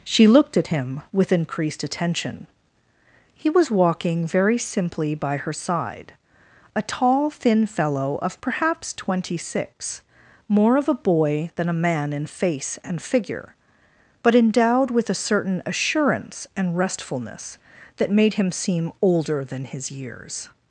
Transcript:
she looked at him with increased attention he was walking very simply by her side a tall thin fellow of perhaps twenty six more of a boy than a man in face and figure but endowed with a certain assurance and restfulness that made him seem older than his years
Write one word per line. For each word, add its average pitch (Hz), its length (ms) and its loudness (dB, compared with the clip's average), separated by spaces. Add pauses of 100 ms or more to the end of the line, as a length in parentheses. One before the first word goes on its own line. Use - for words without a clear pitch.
she - 240 6
looked 262 300 6
at 165 100 0
him 135 340 -4 (100)
with 190 200 0
increased 165 520 -2
attention 160 640 -6 (880)
he - 140 -2
was 330 220 4
walking 170 560 2
very 196 300 2
simply 165 580 -2
by 143 220 -2
her 147 160 -6
side 147 600 -6 (640)
a 220 60 0
tall 269 480 0
thin 220 360 2
fellow 143 560 -2
of - 200 -6
perhaps 320 520 -4
twenty 185 440 -4
six - 640 -8 (460)
more 214 300 4
of 285 100 0
a 311 60 2
boy 160 640 2
than 175 140 -2
a 165 140 -2
man 147 300 0
in 147 120 -4
face 151 580 -4
and 170 180 -6
figure - 540 -4 (680)
but 233 140 4
endowed 240 560 4
with 233 180 0
a 190 60 -2
certain 190 500 -2
assurance - 920 -2
and 180 220 -2
restfulness 143 800 -6 (400)
that - 140 0
made 214 240 4
him 185 160 0
seem 165 400 -4 (100)
older 156 420 2
than 131 220 -8
his - 260 -10
years 117 600 -14 (180)